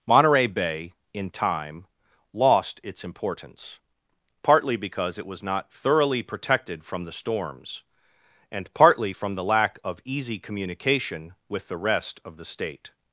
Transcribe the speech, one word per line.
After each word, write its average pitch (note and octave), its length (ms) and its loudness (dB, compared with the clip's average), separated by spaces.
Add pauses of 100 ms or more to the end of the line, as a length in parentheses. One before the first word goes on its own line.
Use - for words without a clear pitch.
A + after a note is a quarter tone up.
Monterey C3+ 400 6
Bay E2+ 460 -4 (200)
in G2 160 -6
time E2 560 -4 (480)
lost A2+ 500 2
its G2 200 -12
importance, - 760 -10 (640)
partly C3+ 320 4
because F#2+ 420 -4
it F#2 100 -8
was F#2+ 160 -12
not G2 280 -4
thoroughly C#3 520 2
protected G2 600 -2
from F2 200 -6
the E2+ 80 -10
storms, D#2+ 720 -6 (680)
and F#2+ 220 -10
partly B2 400 4
from G2 240 -6
the F#2 80 -4
lack G#2+ 400 0
of F2+ 220 -6
easy B2+ 340 -6
communication F#2+ 920 -4 (160)
with G2+ 180 -6
the F2+ 100 -6
rest G2 460 -2
of D#2+ 140 -16
the E2 80 -14
state. - 460 -10 (220)